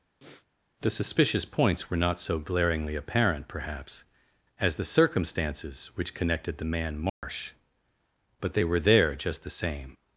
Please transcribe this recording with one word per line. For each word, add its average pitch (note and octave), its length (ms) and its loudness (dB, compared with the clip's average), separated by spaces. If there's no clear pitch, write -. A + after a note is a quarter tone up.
The A2+ 100 2
suspicious - 540 0
points G#2 460 0
were F2+ 60 0
not F2 240 2
so E2 180 0
glaringly D#2+ 560 0
apparent, D#2 540 0
perhaps, - 560 -10
as F2+ 160 2
the F#2+ 80 -2
circumstances D#2+ 1120 0
which F2 180 -4
connected E2 440 -2
the D#2+ 80 -6
man D#2+ 340 -2
Marsh, - 520 -6
but F#2 140 -4
they G2+ 100 2
were E2+ 160 2
there E2 360 6
just - 280 -6
the E2 60 -8
same. C#2+ 480 -6